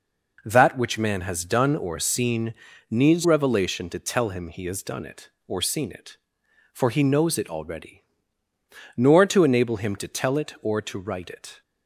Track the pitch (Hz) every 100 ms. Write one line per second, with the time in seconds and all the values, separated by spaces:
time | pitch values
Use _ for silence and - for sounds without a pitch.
0 | _ _ _ _ 110 117 151 139 117 -
1 | 110 101 90 87 87 113 139 151 87 82
2 | - - 120 117 113 - - - _ 110
3 | 143 170 170 156 139 110 90 - 90 87
4 | - - 113 90 85 90 90 98 - 131
5 | - - - _ - 92 - 165 117 -
6 | - - _ _ _ _ _ - 123 143
7 | 139 143 165 113 - 82 78 80 - -
8 | _ _ _ _ _ _ _ - - -
9 | 127 165 196 208 156 123 117 110 107 101
10 | - - 131 143 151 - 110 107 - 104
11 | 95 92 90 - - - _ _